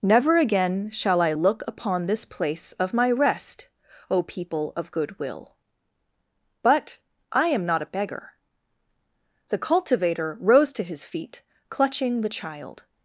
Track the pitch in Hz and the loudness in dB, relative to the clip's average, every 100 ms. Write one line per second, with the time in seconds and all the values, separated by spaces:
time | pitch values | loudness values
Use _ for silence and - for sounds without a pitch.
0 | 190 226 285 330 262 196 185 185 208 - | 6 4 6 2 4 2 0 -2 -6 -4
1 | 208 180 165 156 175 220 - - 214 180 | 0 2 2 4 2 2 -8 -6 -2 -2
2 | 175 214 - - 156 165 - - 185 233 | 0 -2 -2 -4 -4 -2 -4 -2 -2 0
3 | 247 247 277 - - - - _ _ - | 0 2 2 2 -2 -2 -10 _ _ -20
4 | _ 190 180 - 175 160 151 - 165 165 | _ 0 0 -8 -6 -4 -4 -6 -6 -4
5 | 147 - 135 80 - _ _ _ _ _ | -4 -6 -8 -8 -14 _ _ _ _ _
6 | _ _ _ _ _ _ 226 294 - - | _ _ _ _ _ _ 2 2 0 -20
7 | _ _ _ 247 339 254 175 165 151 185 | _ _ _ -2 0 0 0 -2 -2 -6
8 | 208 - - _ _ _ _ _ _ _ | -6 -8 -14 _ _ _ _ _ _ _
9 | _ _ _ _ _ 208 - 349 359 226 | _ _ _ _ _ -6 2 0 2 2
10 | 175 170 160 151 180 262 294 - 175 165 | 2 0 -4 -2 6 6 6 -2 -6 -8
11 | - 165 160 - _ _ _ - 269 - | -8 -8 -10 -16 _ _ _ -2 0 0
12 | 254 240 214 - 160 151 139 - _ _ | -2 -2 -4 -6 -10 -12 -14 -18 _ _